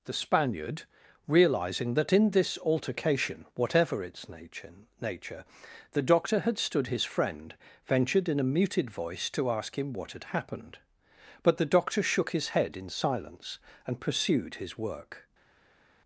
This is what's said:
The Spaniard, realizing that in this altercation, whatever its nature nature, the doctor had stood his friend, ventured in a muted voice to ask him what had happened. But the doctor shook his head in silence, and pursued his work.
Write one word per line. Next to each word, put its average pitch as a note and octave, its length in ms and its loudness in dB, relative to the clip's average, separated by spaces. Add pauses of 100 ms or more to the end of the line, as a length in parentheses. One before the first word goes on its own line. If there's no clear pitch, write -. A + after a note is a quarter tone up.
The C3 80 -6
Spaniard, B2+ 720 0 (420)
realizing A#2+ 640 4
that D3+ 180 2
in G#3 200 6
this F3+ 320 2
altercation, C#3+ 880 0
whatever C3 480 2
its F2+ 260 -10
nature E2 460 -14 (260)
nature, F#2+ 460 -8 (460)
the D3 100 0
doctor E3+ 380 4
had G#3+ 180 0
stood - 300 0
his G2 160 -2
friend, D#2+ 520 -4 (300)
ventured C3 420 2
in D3 120 0
a C3 100 2
muted D3+ 400 2
voice F2 400 -6
to C3 220 -2
ask A2 260 -4
him C#3 160 -4
what F#2 200 -6
had - 220 -10
happened. - 440 -6 (640)
But E3 140 6
the D3+ 120 0
doctor F#3 320 4
shook - 300 0
his D#3 180 -2
head - 260 0
in F#2 140 -10
silence, F2+ 680 -4 (260)
and B2+ 160 -4
pursued - 540 -2
his - 200 -10
work. - 540 -8 (760)